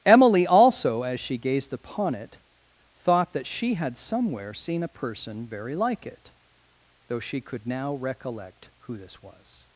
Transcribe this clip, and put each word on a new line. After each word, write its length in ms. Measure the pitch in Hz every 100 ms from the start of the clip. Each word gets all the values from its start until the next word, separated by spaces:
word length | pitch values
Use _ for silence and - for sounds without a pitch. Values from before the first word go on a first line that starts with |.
Emily 420 | 190 233 254 190 175
also, 560 | 180 226 - 131 113
as 160 | 127 127
she 180 | - 127
gazed 360 | 131 135 -
upon 420 | 127 - - 190
it, 240 | 110 113 - _ _ _ _ _
thought 380 | _ - 175 175
that 120 | 143
she 300 | 131 - 240
had 220 | 185 147 123
somewhere 560 | - 233 233 113 101
seen 300 | 107 - 170
a 40 | 170
person 600 | - 123 107 - 107 117
very 280 | 107 113
like 300 | 156 233 233
it, 260 | - - - _ _ _ _ _ _ _ _
though 120 | 120
she 220 | - 139
could 240 | - 120
now 280 | 113 127 139
recollect 760 | 143 131 127 123 113 95 _ - _
who 180 | - 110
this 240 | 92 -
was. 460 | 95 - - - _